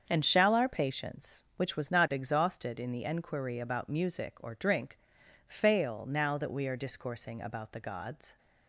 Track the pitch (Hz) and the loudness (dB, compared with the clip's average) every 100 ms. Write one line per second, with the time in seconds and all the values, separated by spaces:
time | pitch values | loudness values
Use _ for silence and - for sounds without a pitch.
0 | _ 165 147 185 196 226 254 - 139 - | _ 2 6 6 6 6 2 0 -2 -2
1 | - - - - _ - 185 - 143 180 | -8 -10 -12 -12 _ -4 -2 -2 2 4
2 | 170 139 131 147 180 - 123 120 123 123 | 4 2 2 2 2 0 -6 -4 -4 -4
3 | 113 165 - 147 131 120 120 123 - 151 | -2 -4 -4 -6 -4 -4 -4 -4 -2 -2
4 | 180 - - - 120 110 196 160 - - | 0 -2 -8 -8 -12 -2 0 0 -2 -14
5 | _ _ - - _ - 214 214 135 107 | _ _ -20 -20 _ 4 4 6 2 -4
6 | 104 147 147 143 139 135 135 127 135 - | -4 0 0 0 -2 -2 -4 -4 -4 -4
7 | 127 117 - 113 110 113 110 117 113 92 | -6 -6 -8 -8 -8 -8 -8 -10 -8 -6
8 | 101 151 - - _ _ | -8 -10 -14 -18 _ _